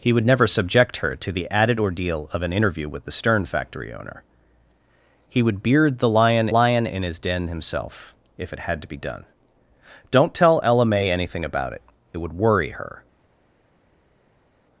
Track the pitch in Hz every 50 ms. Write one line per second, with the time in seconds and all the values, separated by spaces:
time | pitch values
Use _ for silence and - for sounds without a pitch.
0 | - 123 117 120 107 120 131 123 120 104 - - 95 90 - 123 123 - - -
1 | - 73 65 - - 101 85 92 85 - 98 104 110 117 120 110 107 98 85 87
2 | 90 87 82 78 76 - - 87 87 87 87 101 110 98 80 80 76 73 73 73
3 | _ - - - - 117 113 104 90 73 - 76 65 - - 67 57 53 57 50
4 | 52 - - - _ _ _ _ _ _ _ _ _ _ _ _ _ _ _ _
5 | _ _ _ _ _ _ - 127 117 113 101 98 - 117 131 151 156 151 131 120
6 | 127 117 107 110 117 113 117 117 110 107 110 117 120 120 120 120 117 101 - 95
7 | 92 87 80 - - 90 90 90 87 82 85 82 - - - 71 57 - - -
8 | - - _ _ _ _ _ - 90 - - - - - 85 76 - - 73 71
9 | - 71 57 50 50 _ _ _ _ _ _ _ _ _ _ _ _ - - -
10 | _ _ - 127 151 175 - - 175 165 165 156 - 113 120 123 120 113 104 101
11 | 98 95 90 90 90 - - 87 80 73 69 69 67 64 55 - _ _ _ _
12 | _ _ - 85 82 80 80 87 107 113 110 92 78 62 - - - 50 50 -
13 | _ _ _ _ _ _ _ _ _ _ _ _ _ _ _ _ _ _ _ _
14 | _ _ _ _ _ _ _ _ _ _ _ _ _ _ _ _